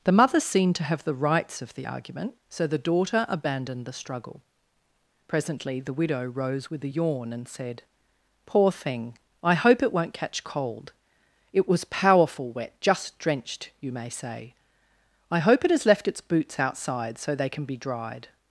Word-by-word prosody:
The 185 - +4
mother 255 - +8
seemed 190 - +3
to 170 - -3
have 160 -1 -2
the 155 - -1
rights 150 +4 0
of - - -13
the - - -9
argument, 65 +1 -8
so 165 - -2
the 155 0 -1
daughter 185 - +2
abandoned 135 -8 -4
the 130 - -10
struggle. 125 -2 -10 0.9
Presently 145 -4 -3
the 135 +1 -7
widow 155 -4 -1
rose 130 +2 -5
with 150 -3 -7
a - - -3
yawn 140 -6 -2
and 120 +1 -10
said: 120 -3 -9 0.6
"Poor 200 -2 +5
thing, 120 -9 -7 0.3
I 175 +1 +6
hope 240 +6 +7
it 255 - +2
won't 170 -2 -1
catch - - -5
cold; - - -6 0.6
it 190 - +3
was 175 -3 +2
powerful 165 -10 +4
wet, 115 -1 -9
just 195 0 +1
drenched, 150 -7 -3
you 135 -2 -7
may 120 -1 -8
say. 115 -1 -10 0.8
I 170 - +2
hope 240 - +6
it 355 - +5
has 310 -9 +3
left 205 -1 +6
its 200 - -2
boots 160 -4 -1
outside, 120 -3 -2
so 150 - -3
they 140 -1 -1
can 145 +2 -7
be 135 -2 -7
dried." 115 -3 -8
150 Hz, 180 wpm, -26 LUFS, 125-180 Hz, 0.9 s, mother